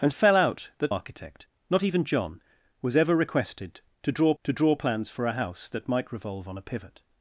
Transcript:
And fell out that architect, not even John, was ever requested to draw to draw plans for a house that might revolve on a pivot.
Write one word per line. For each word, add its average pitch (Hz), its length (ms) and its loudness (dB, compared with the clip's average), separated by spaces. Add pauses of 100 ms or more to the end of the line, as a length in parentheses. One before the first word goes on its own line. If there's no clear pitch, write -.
And 147 120 2
fell 202 220 6
out 165 420 0
that 147 160 0
architect, - 560 -8 (240)
not 185 140 2
even 175 220 0
John, 92 360 -2 (400)
was 123 140 -2
ever 160 200 4
requested 127 640 -2 (200)
to 143 100 0
draw 156 300 4
to 143 100 -2
draw 151 220 4
plans 110 360 -2
for 120 160 -4
a 117 80 -2
house 104 340 -6
that - 200 -8
might 127 240 -2
revolve 98 360 -10
on 95 80 -10
a 98 60 -12
pivot. - 400 -10 (180)